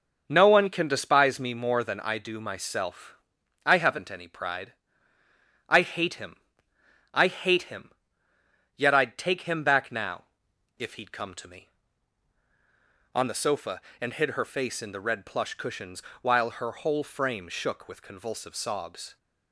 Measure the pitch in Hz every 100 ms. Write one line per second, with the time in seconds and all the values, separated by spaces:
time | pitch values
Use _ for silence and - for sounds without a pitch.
0 | _ _ _ 156 202 208 196 185 160 131
1 | - 143 139 127 123 117 120 120 113 101
2 | 107 110 110 110 107 95 - 110 90 -
3 | - - _ _ _ _ 143 180 156 151
4 | - 92 87 - 90 90 98 _ _ _
5 | _ _ _ _ _ _ _ 170 175 -
6 | 170 - 92 - _ _ _ _ _ _
7 | _ 139 180 - 190 180 - 104 - _
8 | _ _ _ _ _ _ _ - 143 139
9 | 123 - 180 185 - 165 143 139 - 117
10 | 98 87 _ _ _ _ _ _ 117 -
11 | 98 - 101 87 92 90 _ _ _ _
12 | _ _ _ _ _ _ _ _ _ _
13 | _ 123 127 101 147 143 107 90 - -
14 | 120 - 147 127 113 139 127 - 107 98
15 | 104 110 - 131 107 - 123 - 95 90
16 | - - 123 120 117 - 120 - 160 151
17 | 143 - 135 110 85 - 143 - - 92
18 | - 98 113 104 - - 117 101 85 85
19 | - - _ _ _